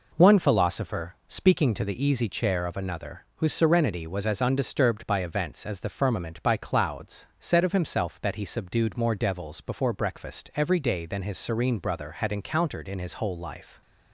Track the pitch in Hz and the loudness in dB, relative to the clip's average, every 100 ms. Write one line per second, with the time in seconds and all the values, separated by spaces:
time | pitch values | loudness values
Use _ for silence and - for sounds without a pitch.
0 | _ - 185 208 151 107 87 - 104 92 | _ 6 8 8 6 4 2 0 -6 -6
1 | 85 - _ - 190 180 139 104 101 98 | -8 -12 _ 2 4 6 2 2 -2 0
2 | 143 127 113 - 110 90 87 98 95 85 | 0 0 -2 0 0 0 -2 -4 -4 -6
3 | - - _ _ 156 - 160 170 139 85 | -8 -12 _ _ -2 2 4 4 2 0
4 | 80 95 104 104 123 135 - - 123 107 | -4 -2 -2 0 0 0 -2 2 2 2
5 | - 98 90 98 85 - - 101 110 - | -2 -2 0 -2 -4 -6 -8 -6 -6 0
6 | 135 107 85 82 123 113 - 123 90 71 | 0 0 -4 -2 0 0 0 0 0 -4
7 | - - - _ - 170 175 190 160 113 | -10 -14 -14 _ 2 2 4 0 0 0
8 | 85 - 104 101 101 - 92 117 113 113 | -2 -2 -4 -4 -4 -4 -2 0 0 0
9 | 117 107 107 90 78 73 - - 131 104 | 0 2 0 -2 -8 -8 -8 -2 -2 0
10 | 101 - 139 - - - 151 180 127 90 | -4 -4 -8 -8 -8 -4 0 0 0 -2
11 | 82 98 98 95 - 113 127 110 101 85 | -4 -4 -2 -4 -2 0 0 0 -2 -4
12 | 73 - 110 101 - 156 170 82 76 98 | -6 -4 -2 -2 -2 -2 -2 -4 -6 -6
13 | 90 - 107 87 85 82 - - _ _ | -6 -4 -4 -4 -8 -10 -16 -20 _ _
14 | _ | _